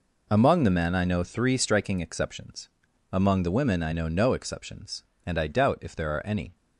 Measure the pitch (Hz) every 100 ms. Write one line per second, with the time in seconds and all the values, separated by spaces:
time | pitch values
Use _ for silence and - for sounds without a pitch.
0 | _ _ _ 107 131 175 117 87 85 90
1 | 90 90 87 - 127 131 - 104 - 92
2 | 82 - - - - - - _ _ _
3 | _ 95 98 95 85 101 147 90 80 82
4 | 80 82 127 92 - 82 - - - -
5 | _ _ - 82 78 95 135 - - -
6 | 78 76 - 107 78 _ _